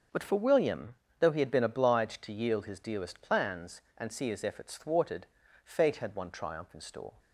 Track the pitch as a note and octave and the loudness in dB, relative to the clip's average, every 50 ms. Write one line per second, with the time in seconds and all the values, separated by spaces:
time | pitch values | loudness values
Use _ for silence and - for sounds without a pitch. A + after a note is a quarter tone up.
0 | _ _ - - - - G3+ G3+ G#3 C4 C#4+ C4 F3+ A#2 F2 C2+ C#2 A2 A#2+ _ | _ _ -8 -8 -2 0 -2 0 4 6 6 6 6 2 -2 -4 -8 -14 -16 _
1 | _ _ _ _ D#3+ E3 D3+ D#3 C#3 B2 C#3+ C3 A#2+ A2 A2+ C3 C3 B2 A#2+ A#2 | _ _ _ _ 4 4 4 4 0 4 4 4 4 4 2 4 6 6 6 4
2 | A2 G#2+ - - - - G#2 G#2+ A#2 A#2 A2 G#2 G2 G#2+ G2 F2+ - A2+ A2 G2+ | 2 0 -6 -14 -12 -10 -6 -2 0 0 0 0 -2 -6 -10 -10 -8 -6 -6 -4
3 | F2+ F2 - - - - G#3 G#3+ C#3 G2+ F#2 F2 F2 F2 - - _ _ _ - | -6 -8 -10 -16 -2 0 0 0 0 -2 -4 -8 -10 -14 -16 -20 _ _ _ -10
4 | A2+ A2+ - - C3 A#2 G#2 - - G2+ - - - - - - - D3+ D#3+ E3+ | -10 -8 -6 -4 -4 -4 -4 -2 -4 -6 -6 -6 -14 -14 -16 -14 -6 0 0 0
5 | D#3+ - F2 F2+ - _ _ _ _ _ _ - _ - - - E3 D3+ - - | 0 0 -4 -10 -10 _ _ _ _ _ _ -20 _ -8 0 2 2 2 2 -2
6 | A#2+ G#2 G2+ G2+ F#2 F2+ - - - D#2 D#2+ D#2+ F2 _ - D#2 - - - - | -8 -8 -6 -6 -8 -8 -8 -8 -8 -6 -6 -8 -12 _ -16 -18 -18 -14 -14 -12
7 | G1+ - - _ _ _ | -14 -14 -16 _ _ _